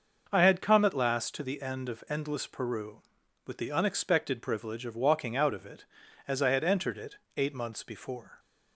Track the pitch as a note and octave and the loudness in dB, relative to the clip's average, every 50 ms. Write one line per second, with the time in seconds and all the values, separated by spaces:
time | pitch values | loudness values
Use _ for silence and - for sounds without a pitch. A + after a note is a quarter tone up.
0 | _ _ _ _ _ - - F#3 F3 F#3+ F#3 - - - G#3+ G#3 G#3 G3 - C#3 | _ _ _ _ _ 0 4 6 6 6 6 4 4 6 6 6 6 4 2 2
1 | B2 A#2+ A#2+ A#2+ - - - - C#3 C3 C#3 D3 C3+ C3 C3 C3 C3 B2 A#2 - | 2 2 2 0 -4 -6 -8 -6 -6 -6 -6 -6 -6 -6 -6 -4 -4 -6 -6 -8
2 | - - D3+ D#3 D3 D3+ D3 C3 - - - - B2+ A#2+ A#2+ A2 G#2 G#2+ G#2 - | -6 -6 -6 -6 -4 -4 -4 -4 -6 -8 -6 -4 -4 -2 -2 -4 -4 -8 -12 -16
3 | _ _ _ _ _ _ _ _ _ - A#2+ - A#2 C3 D3 D3+ G3 G3+ - - | _ _ _ _ _ _ _ _ _ -12 -6 -6 -4 -2 0 0 0 0 -2 -4
4 | - - F3 D#3 - - C3 A#2 - - A#2 G#2 - A2 A2 A#2 B2 A#2+ A2 A#2 | 0 2 2 2 2 0 -4 -4 0 -2 -2 -2 -2 -6 -6 -6 -6 -8 -4 0
5 | B2+ C#3+ D#3 D3 - A#2 A#2 C3 D3+ C#3+ A2 F#2 F2+ G2+ B2 - - _ _ - | 2 2 2 2 0 -4 0 2 2 2 0 -2 -8 -12 -16 -16 -18 _ _ -20
6 | - - - - - - C#3 C3 C#3+ B2+ C3 C3+ D3+ E3+ G3+ F3+ - B2+ G2+ G#2+ | -20 -20 -20 -16 -4 -4 0 2 2 4 4 2 2 2 2 2 0 -2 -4 -4
7 | G#2+ A2 - - _ _ _ - C#3 C#3 C#3 B2+ A#2+ A#2 A2 - - - G#2+ - | -10 -12 -14 -18 _ _ _ -2 -2 -2 0 -4 -6 -6 -6 -10 -10 -12 -12 -10
8 | - - B2+ B2 - - - - _ _ _ _ _ _ _ | -8 -10 -10 -10 -10 -18 -20 -20 _ _ _ _ _ _ _